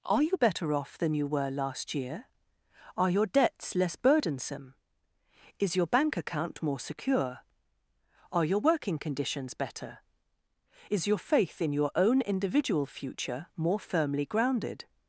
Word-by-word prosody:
Are 295 - +3
you 330 +5 +2
better 175 - +2
off 145 -1 -4
than 165 -3 0
you 145 -1 0
were 140 -2 -1
last 135 -1 -4
year? 150 - -5 0.7
Are 185 0 +3
your 205 +4 +3
debts 265 -2 +2
less 180 -2 +1
burdensome? 145 - +1 0.9
Is 195 -3 +1
your 180 -2 +3
bank 275 - +2
account 165 +1 -4
more 140 -4 -1
secure? 140 - -2 0.9
Are 170 -2 +2
your 190 +6 +2
working 255 - +2
conditions 140 -3 -4
better? - - -7 0.9
Is 205 -4 0
your 210 0 +3
faith 210 - +1
in 155 -4 0
your 145 0 +1
own 240 +8 +5
individual 195 - +1
future 135 +2 -6
more 170 +6 +1
firmly 145 -6 0
grounded? 230 - -1
170 Hz, 145 wpm, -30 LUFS, 145-210 Hz, 0.9 s, own